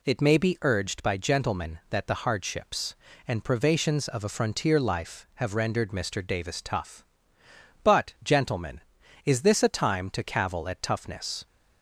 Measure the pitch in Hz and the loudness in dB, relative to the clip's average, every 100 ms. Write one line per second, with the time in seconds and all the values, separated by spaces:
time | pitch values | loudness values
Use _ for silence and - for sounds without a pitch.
0 | - 127 147 156 185 175 147 107 98 - | -2 2 4 6 4 2 2 2 0 -2
1 | 110 98 - 139 127 92 80 82 _ 104 | -2 -2 0 2 2 -2 -6 -10 _ -4
2 | - 113 - 107 - - - - - - | -2 -2 0 -2 -4 -8 -8 -8 -8 -10
3 | - - - 113 - 123 151 160 - 151 | -20 -16 -6 -4 0 2 4 2 2 -2
4 | - 117 101 - 110 - 160 156 120 87 | -4 -6 -6 -2 -2 0 2 2 2 -2
5 | 82 - - - 120 107 113 113 107 98 | -6 -16 -20 -6 -4 0 0 0 -2 -4
6 | 87 107 92 90 85 - - 92 - - | -4 -6 -4 -4 -4 -10 -6 -6 -6 -18
7 | _ _ _ _ - - - _ 214 190 | _ _ _ _ -20 -20 -20 _ 4 4
8 | - _ - 143 127 95 80 60 _ _ | 2 _ 2 2 2 -4 -6 -12 _ _
9 | - - - 123 180 214 240 - 123 95 | -20 -6 0 4 4 4 2 2 0 0
10 | 95 - - - 95 90 80 90 - 107 | -4 -6 -2 -2 0 -2 -6 -6 -4 -4
11 | - - - - - _ _ _ | -4 -10 -8 -10 -12 _ _ _